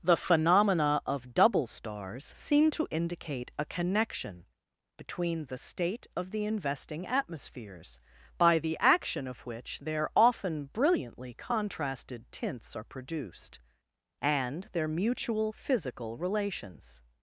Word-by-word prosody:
The 175 -2 +6
phenomena 170 -3 +5
of 125 -3 -4
double 155 - +5
stars 105 +2 -7
seem 300 +2 +4
to 315 +1 0
indicate 160 -6 -4
a 150 - 0
connection 175 - -1 0.5
between 170 -3 -3
the 130 -2 -8
state 180 - -3
of 185 +1 -4
the 215 -1 -2
investing 165 -5 -3
atmospheres, 120 - -4 0.4
by 170 -1 +7
the 160 +1 -2
action 140 - +4
of 125 -2 -10
which 120 0 -6
their 155 +1 -2
often 185 - +4
brilliantly 135 - 0
contrasted 135 - -4
tints 120 - -5
are 110 - -7
produced, 130 - -6 0.6
and 145 +4 0
their 165 -3 0
mutual 215 +5 0
physical 125 - -3
relations. 170 - -4
155 Hz, 120 wpm, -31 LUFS, 125-195 Hz, 0.6 s, by